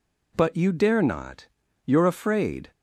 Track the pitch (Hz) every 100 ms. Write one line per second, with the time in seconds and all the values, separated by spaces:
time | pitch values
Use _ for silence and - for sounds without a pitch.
0 | _ _ _ - 160 165 185 160 208 226
1 | 147 78 65 67 - _ _ _ - 143
2 | 180 170 214 214 160 65 - _